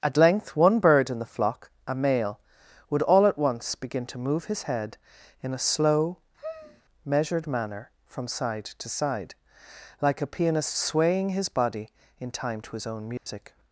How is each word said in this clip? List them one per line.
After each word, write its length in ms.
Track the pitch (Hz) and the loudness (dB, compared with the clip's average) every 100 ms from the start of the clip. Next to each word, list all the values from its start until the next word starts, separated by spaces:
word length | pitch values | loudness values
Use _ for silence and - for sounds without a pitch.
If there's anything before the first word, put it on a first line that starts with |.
At 140 | 147 147 | 2 6
length 380 | 165 208 - | 6 6 -2
one 240 | 151 175 220 | 4 4 6
bird 320 | 180 147 131 | 6 6 4
in 80 | 120 | -4
the 120 | 113 | -6
flock, 380 | - 107 - - _ | 0 0 -2 -18 _
a 80 | - | -8
male, 460 | 131 139 127 104 104 _ _ - - _ | -2 0 2 0 -6 _ _ -20 -20 _
would 140 | 143 | -2
all 240 | - 190 202 | 4 6 6
at 100 | - | 4
once 380 | 143 120 - | 0 0 -8
begin 320 | - 123 131 123 | -8 -6 -6 -6
to 100 | 123 | -6
move 280 | 127 156 | -2 -2
his 180 | - 214 | -2 -8
head 340 | - 120 107 - _ - - _ | -4 -4 -4 -10 _ -20 -20 _
in 100 | 131 | -8
a 140 | 131 - | -4 -2
slow, 500 | - 156 151 165 180 _ _ 622 640 605 605 _ _ | 2 2 2 0 -6 _ _ -14 -12 -18 -20 _ _
measured 420 | 143 143 156 170 156 | -2 0 0 -4 -2
manner 440 | 127 107 101 113 _ | -4 -4 -8 -14 _
from 220 | _ - 123 | _ -10 -8
side 380 | - 123 110 | -4 -4 -6
to 220 | - - 120 | -10 -14 -10
side, 460 | - 147 113 87 - _ _ - - - _ | -4 -2 -4 -8 -16 _ _ -20 -20 -20 _
like 220 | 143 139 | 0 0
a 60 | 151 | -6
pianist 480 | - 170 156 - | 0 0 0 -2
swaying 560 | - - 156 165 190 190 | -6 -2 2 2 2 -2
his 180 | 190 190 | -2 -2
body 400 | - 120 107 107 _ _ _ | 0 0 -2 -12 _ _ _
in 120 | 123 | -10
time 300 | - 127 110 | -6 -6 -6
to 120 | - | -8
his 120 | 113 | -10
own 240 | 113 110 110 | -8 -8 -8
music. 460 | 120 - 104 - _ _ | -10 -10 -14 -16 _ _